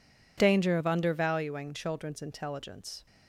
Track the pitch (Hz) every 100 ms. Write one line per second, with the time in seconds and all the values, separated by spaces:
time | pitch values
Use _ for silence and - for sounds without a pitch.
0 | _ - - - 202 196 180 170 165 170
1 | 170 160 160 160 151 143 143 147 165 160
2 | 156 151 147 - 147 143 - 95 - -
3 | - _